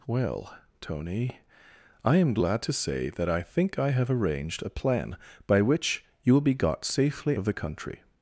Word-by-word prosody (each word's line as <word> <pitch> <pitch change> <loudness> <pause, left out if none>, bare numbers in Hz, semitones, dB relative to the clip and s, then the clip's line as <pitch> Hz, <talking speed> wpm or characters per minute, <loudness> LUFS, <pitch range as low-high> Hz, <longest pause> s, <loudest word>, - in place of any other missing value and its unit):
"Well, 120 0 -3 0.2
Tony, 90 +11 -5 0.6
I 160 - +5
am 170 -9 +4
glad 115 - +1
to - - -1
say 65 -1 -2
that 85 0 -3
I 85 +1 0
think 180 - -1
I 140 - +1
have 125 -1 +1
arranged 80 - -1
a - - -6
plan - - -2 0.3
by 100 -1 +5
which 145 +10 +2 0.2
you 125 -2 +6
will 140 - +7
be 140 -2 +3
got 130 - -1
safely 145 -2 +1
of 95 - -3
the 105 0 0
country. 75 -3 -8
120 Hz, 185 wpm, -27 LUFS, 85-140 Hz, 0.6 s, will